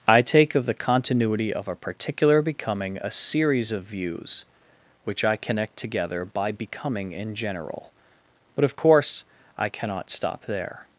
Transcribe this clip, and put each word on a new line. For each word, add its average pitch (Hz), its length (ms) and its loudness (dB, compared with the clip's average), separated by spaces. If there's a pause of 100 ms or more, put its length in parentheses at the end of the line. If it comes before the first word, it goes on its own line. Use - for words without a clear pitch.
I 113 140 8
take 151 340 4
of 127 100 2
the 147 80 0
continuity 117 800 0
of 98 140 -4
a 92 80 -4
particular 151 680 2
becoming 101 600 -4
a 104 100 -6
series 139 580 0
of 101 140 -4
views, 92 600 -6 (580)
which 101 200 -4
I 107 120 4
connect 110 400 -4
together 90 500 -4
by 104 260 -2
"becoming 101 600 -6
in 104 240 -8
general." 95 560 -8 (640)
But 143 80 4
of 135 120 0
course - 480 4 (340)
I 107 100 -2
cannot 98 420 -6
stop - 360 -4
there. - 400 -6 (140)